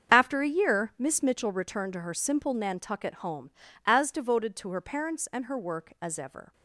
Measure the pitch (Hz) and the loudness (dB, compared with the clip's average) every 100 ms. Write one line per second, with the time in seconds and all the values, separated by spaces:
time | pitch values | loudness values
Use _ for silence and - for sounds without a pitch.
0 | _ 240 254 277 294 320 403 202 214 - | _ 8 8 0 0 2 4 2 0 -2
1 | 269 - 262 247 220 185 180 214 190 185 | -2 2 0 0 -2 -2 -4 -4 -6 -6
2 | 170 165 - 285 285 240 202 185 - 202 | -6 -4 0 0 0 -2 -2 -4 -6 -4
3 | 202 - 180 151 127 _ - - - 247 | -4 -6 -6 -6 -10 _ -20 -4 4 4
4 | 285 311 247 233 220 - 196 180 - 285 | 4 -4 0 0 0 -6 -6 -6 -6 -4
5 | 320 311 - 254 240 269 175 165 - - | -4 -6 -6 -6 -6 -6 -4 -6 -8 -10
6 | 170 160 135 - - _ | -8 -8 -10 -14 -20 _